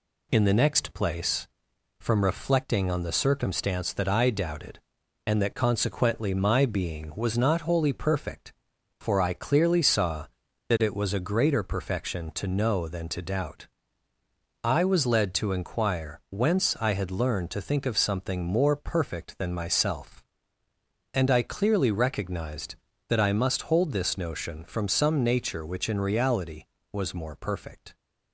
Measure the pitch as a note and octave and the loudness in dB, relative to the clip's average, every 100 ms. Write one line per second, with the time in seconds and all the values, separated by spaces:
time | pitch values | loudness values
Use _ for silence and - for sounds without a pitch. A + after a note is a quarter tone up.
0 | _ _ _ A2+ G2+ G2+ D3+ - - - | _ _ _ 4 4 4 4 2 -4 -2
1 | F2 E2 - - - _ _ _ _ _ | -2 0 -2 -4 -6 _ _ _ _ _
2 | - G#2+ G2 - - C3+ - G#2 F#2 F2+ | 0 2 2 0 0 0 2 0 0 0
3 | E2+ - C3 C#3 G#2+ - G2+ F2+ F2+ - | -2 0 0 0 -2 -2 -2 -2 -4 -2
4 | F#2+ G#2 B2+ G#2 D#2+ C#2+ - - _ _ | 0 2 2 0 -4 -6 -10 -14 _ _
5 | _ _ - G#2+ G2+ - B2+ A#2 A#2 - | _ _ -2 0 0 0 0 2 -2 2
6 | A#2+ - G#2 F#2+ G2+ B2 C3+ G2 F2 D#2 | 0 2 -2 2 2 4 2 0 -2 -4
7 | D#2 E2+ A#2 A#2+ C3 E3 D#3+ E3+ D3+ B2+ | -8 -4 0 2 2 2 0 2 2 0
8 | - D3+ - - - _ _ _ _ _ | 0 0 -2 -10 -18 _ _ _ _ _
9 | - G2 F2+ F2+ - D3 E3+ F3 D#3+ - | 0 2 2 -2 0 2 4 2 2 2
10 | F2 D#2 C#2+ _ _ _ _ A2+ G#2+ G2+ | 0 -2 -10 _ _ _ _ 2 2 0
11 | G2+ G2 F#2 G#2 D3+ C3+ G2 F#2+ - F2+ | -2 -2 -2 0 2 0 -2 -6 -2 -6
12 | - F2+ E2+ - F#2+ F#2+ A2+ G2 E2 E2 | -4 -6 -6 -4 -2 0 0 0 -2 -6
13 | E2 - F2 F#2+ F2 - - _ _ _ | -6 -6 -4 -4 -4 -10 -20 _ _ _
14 | _ _ _ _ _ _ A#2 C#3 F#3 F#3 | _ _ _ _ _ _ 0 2 4 2
15 | B2 A#2 G2+ - G#2+ F#2 F2 - G#2+ F2 | 4 2 2 0 0 -2 -2 -2 0 -2
16 | D#2 D2 _ G2 C3 F#3 - - A2 G2 | -6 -12 _ 0 2 2 0 0 0 0
17 | F#2 F#2 B2+ G#2 F2 G2+ - C#3+ C#3 G#2+ | -2 0 0 0 -2 -4 -2 -2 0 0
18 | - F#2+ - F2+ F2 G#2 C#3+ C#3+ - E3+ | 0 -2 -2 -2 0 2 2 2 -2 -2
19 | D3 F2+ - - F2+ F2 E2+ - G#2 D#2+ | -2 -4 -10 -6 -2 -2 -2 0 0 -2
20 | - - _ _ _ _ _ _ _ _ | -10 -20 _ _ _ _ _ _ _ _
21 | _ C3+ C3 B2 A#2+ - G#3+ G#3+ B2+ G2+ | _ 0 4 4 2 0 2 4 2 2
22 | B2+ - F2+ F2 D#2+ D2+ - - _ _ | 0 0 -4 -4 -4 -8 -12 -16 _ _
23 | _ A2+ G2+ G#2 B2+ - - E3 F3 G#2+ | _ 2 2 2 0 -2 2 2 2 -2
24 | F2+ - E2+ D#2 - D#2 D#2 A2+ G2+ - | -2 -2 -4 -4 -8 -10 -6 -4 0 2
25 | D3+ D#3+ A#2+ B2 - E2 D#2+ F#2 - G2+ | 2 2 2 2 -2 -6 -6 -4 -2 0
26 | G2 A2 C3 A2 D#2+ D#2 - _ _ G2+ | 0 2 2 0 -2 -10 -16 _ _ -4
27 | F#2+ F2+ D#2+ D#2 - G2+ - - - - | -4 -4 -8 -8 -4 -4 -6 -16 -20 -20
28 | _ _ _ | _ _ _